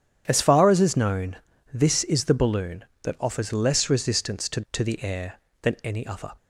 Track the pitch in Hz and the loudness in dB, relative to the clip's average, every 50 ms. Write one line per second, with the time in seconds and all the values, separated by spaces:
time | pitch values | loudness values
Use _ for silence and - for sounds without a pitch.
0 | _ _ _ _ _ - 143 - - - 143 147 180 202 202 175 196 170 - 135 | _ _ _ _ _ 0 0 2 4 6 6 8 8 6 6 4 4 2 2 2
1 | 113 101 98 95 92 92 92 - _ _ _ _ _ _ - 117 139 156 - - | 0 2 0 -2 -4 -6 -10 -12 _ _ _ _ _ _ -2 0 2 2 2 0
2 | - - 170 123 - - 143 123 131 117 107 101 92 90 87 104 - _ _ _ | 0 0 -2 -2 2 0 2 2 2 0 0 -2 -4 -6 -10 -12 -16 _ _ _
3 | - 117 - _ - 123 - - 113 - - 107 110 127 - - - - 143 120 | -8 -8 -6 _ -6 -6 -4 -4 -6 -4 -2 0 0 2 2 0 2 2 0 0
4 | - - 113 - - - 101 - - - - 123 107 _ - - 117 110 113 - | 0 -2 -2 -2 -4 -4 -8 -8 -8 -6 -6 -8 -8 _ -6 -4 -2 -2 -4 -4
5 | - 98 92 92 90 90 - _ _ _ _ _ - - - - - 113 104 107 | -6 -6 -6 -6 -8 -10 -12 _ _ _ _ _ -2 -2 -2 -2 -8 -8 -8 -6
6 | - - 101 - - - - _ _ | -8 -8 -10 -10 -12 -16 -16 _ _